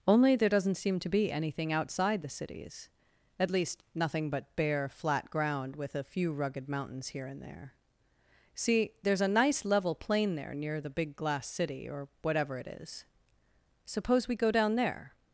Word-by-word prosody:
Only 250 +7 +9
there 220 -4 +4
doesn't 195 -2 +3
seem 190 -1 0
to 180 - -5
be 205 +1 +3
anything 160 +1 -2
outside 185 +6 +1
the 145 - -9
cities, - - -10 0.5
at 185 0 +2
least 180 -4 -1
nothing 160 -2 -1
but 140 -2 -5
bare, 145 -4 +1
flat 145 0 -2
ground 145 -3 -2
with 145 -2 -7
a 140 - -3
few 175 +4 -2
rugged 140 -2 -4
mountains 135 -2 -5
here 135 -2 -8
and 135 +1 -11
there. 140 - -14 0.8
See, 225 -3 +3
there's 200 0 +3
a 195 - +5
nice 235 +8 +4
level 200 -5 +2
plain 210 -1 +1
there 145 - -7
near 150 +1 -4
the 150 - -7
big 150 0 -4
glass 145 -3 -2
city, 145 -7 -4
or 140 -1 -8
whatever 150 -5 0
it - - -10
is. - - -11 0.8
Suppose 245 +4 +1
we 245 - 0
go 225 0 +3
down 220 -1 +4
there." 245 -2 -1
160 Hz, 180 wpm, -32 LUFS, 145-205 Hz, 0.8 s, Only